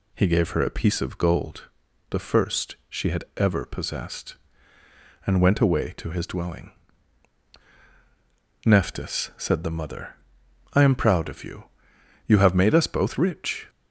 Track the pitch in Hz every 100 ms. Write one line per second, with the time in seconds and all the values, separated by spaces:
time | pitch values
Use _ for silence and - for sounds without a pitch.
0 | _ - 95 85 85 82 71 - 104 -
1 | 65 - 85 82 76 - - _ _ _
2 | _ 92 - 113 - - - - _ -
3 | 87 85 - - 98 82 62 - - 71
4 | - - - - _ _ _ _ _ _
5 | - _ - 95 90 104 98 78 69 -
6 | 85 87 82 90 87 82 82 _ _ _
7 | _ _ _ _ _ - _ _ _ _
8 | _ _ _ _ _ _ 117 104 - -
9 | 69 - - - - 80 85 80 78 -
10 | - - _ _ _ _ _ 143 139 127
11 | 113 90 - - 50 107 - _ _ _
12 | _ _ - 104 98 90 98 160 - 76
13 | 98 - 185 - - - - _ _